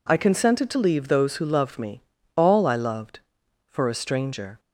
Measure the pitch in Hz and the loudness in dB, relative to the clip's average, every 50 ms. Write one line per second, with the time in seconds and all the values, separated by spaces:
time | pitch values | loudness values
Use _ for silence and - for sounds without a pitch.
0 | _ - 160 160 - - 190 - - 233 240 - 285 247 - 277 220 180 160 147 | _ 0 0 2 4 2 2 4 2 2 2 2 -2 -4 -2 0 0 2 0 0
1 | 135 135 151 139 139 139 - - 170 151 156 147 135 127 - - 113 104 104 - | 0 0 2 2 2 0 -2 -4 -4 0 0 0 0 -2 -4 -10 -10 -10 -10 -14
2 | _ _ _ _ _ _ _ - 165 180 202 214 196 143 120 120 117 117 110 110 | _ _ _ _ _ _ _ 2 4 4 4 4 4 2 0 0 -2 -4 -4 -6
3 | 107 - - - _ _ _ _ _ _ _ _ _ _ _ - 135 120 113 - | -10 -14 -18 -20 _ _ _ _ _ _ _ _ _ _ _ -2 -2 -2 -2 -4
4 | - - 135 131 135 135 123 - 98 95 107 _ _ _ | -4 -4 -4 -4 -4 -6 -8 -10 -12 -12 -14 _ _ _